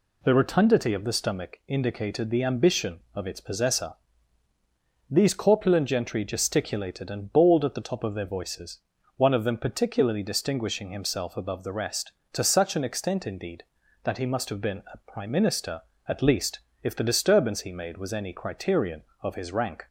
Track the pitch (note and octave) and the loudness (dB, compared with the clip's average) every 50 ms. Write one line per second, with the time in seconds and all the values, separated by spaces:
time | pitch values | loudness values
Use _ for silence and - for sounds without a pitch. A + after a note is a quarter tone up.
0 | _ _ _ _ _ C3+ B2+ C3 B2+ - - - G#3 A3+ A#3 F#3+ - B2 G#2 F#2+ | _ _ _ _ _ 4 4 4 4 4 4 4 6 6 6 4 4 0 -2 -2
1 | G2+ A#2 A2 - - A#2 G2+ F#2 F2+ - - _ _ - C#3 C3+ B2+ A#2+ - - | -2 -2 -4 -2 -2 -4 -4 -4 -8 -12 -14 _ _ -4 -2 0 0 0 -2 -2
2 | A2 G2+ G2 - A#2 A2 A2+ A#2+ B2+ B2+ B2+ A#2+ C#3 F3+ F3 - - G2 E2+ - | -6 -6 -4 -4 -4 0 0 0 0 0 2 4 4 4 4 4 -4 -4 -8 -10
3 | _ _ _ - F#2+ F#2+ F2+ - _ - G2+ F#2+ A#2+ C3 B2 - G2+ D#2 D2 _ | _ _ _ -8 -6 -6 -8 -10 _ -8 -2 0 0 0 0 0 -4 -6 -10 _
4 | _ _ _ _ _ _ _ _ _ _ _ _ _ _ _ _ _ _ _ _ | _ _ _ _ _ _ _ _ _ _ _ _ _ _ _ _ _ _ _ _
5 | _ _ C3 E3+ G#3 F3+ - - - G3 G#3+ G#3+ - F#3+ F3+ E3 C#3+ B2 C#3 A#2+ | _ _ 4 6 6 6 4 4 4 4 4 6 6 4 4 4 4 2 0 -2
6 | A#2+ - - A2+ G#2 - - - - - - D#3+ - - - G#2 G2+ F#2 - - | -2 -2 -2 -2 -2 -2 -2 -2 -2 2 0 0 0 0 -4 -4 -4 -6 -8 -10
7 | - G2+ G2+ G2+ G2+ G2 _ D3 E3+ F3 E3+ D#3 C#3+ B2+ - B2 A2 - B2+ A#2 | -10 -10 -8 -10 -10 2 _ 6 8 8 8 6 4 0 -2 -6 -6 -6 -6 -4
8 | - A2 G2+ G#2 G2+ F2+ F#2+ F#2+ F2 - - - F2 E2+ - _ _ _ _ _ | -4 -4 -2 -4 -4 -4 -4 -6 -6 -8 -10 -12 -12 -16 -16 _ _ _ _ _
9 | _ _ _ - B2+ C3+ C3+ A#2 G#2+ A#2+ A#2 A2 - C3 - - A#3+ A3+ - - | _ _ _ 4 4 4 4 4 2 0 -2 -2 -4 -6 0 -2 -2 0 2 2
10 | C#3 A#2 A2 G#2 G2 G2+ G2 - - - C#3 B2+ A2 G2 - - G#2 F#2 F#2+ G2+ | 2 2 2 -2 -6 -4 -6 -4 -2 -2 -4 -2 -2 -4 -4 -6 -8 -10 -10 -6
11 | F#2+ - - G2 F2+ - - - F#2 G2+ F#2+ F#2 F#2 G2 F#2+ A2 G2+ F#2 - - | -6 -4 -4 -4 -6 -6 -8 -8 -6 -6 -6 -6 -8 -8 -6 -6 -6 -6 -6 -8
12 | - - _ _ _ _ - - A#2+ - - F#3 G3 - - D#3+ C3+ A#2+ - - | -8 -10 _ _ _ _ -6 -2 0 4 4 4 2 2 0 -4 -4 -4 -6 -6
13 | - F3 G3 F#3+ - A2 F#2+ F2+ - F2 E2+ E2+ - _ _ _ _ _ _ _ | -4 -4 -4 -4 -4 -6 -10 -8 -10 -12 -12 -14 -18 _ _ _ _ _ _ _
14 | _ A#2+ A2 - C3 B2 B2+ B2+ - - A2+ G2+ G#2 G#2+ G2 G2+ - - - - | _ -6 -4 -2 -2 -2 -2 -4 -4 -6 -6 -4 -4 -4 -4 -6 -12 -18 -20 -20
15 | _ - - A2 G2+ G#2+ B2 F3 A3 F3 - - - F#2+ E2 D#2+ _ _ _ _ | _ -14 -12 -10 -8 -2 0 2 2 2 2 -2 -6 -8 -10 -10 _ _ _ _
16 | _ - - - C3 C#3+ C3 F#2+ - - - - _ _ _ _ - A#2+ - - | _ -6 -2 2 4 4 4 4 0 -6 -8 -10 _ _ _ _ -6 -6 -4 -2
17 | A#2 A2+ A#2 - - - G3+ G#3 C3+ A2+ G2+ - - F#2+ F2+ F2+ E2+ E2+ D#2+ E2+ | -2 0 0 2 4 4 4 4 4 2 -4 -6 -8 -10 -10 -8 -10 -10 -10 -10
18 | F#2+ F#2 A2 G#2+ G2+ F#2 F2 - - G2+ F2 _ - - F#3+ E3+ A2+ F2 D#2+ D#2 | -8 -6 -6 -6 -6 -6 -10 -8 -10 -10 -10 _ -2 0 2 2 2 0 -4 -10
19 | - _ _ _ - G2+ - - F#2 F2 F#2 A2 A#2+ G2 D#2+ - - _ | -14 _ _ _ -8 -6 -6 -6 -10 -4 -2 -2 -2 -2 -6 -12 -16 _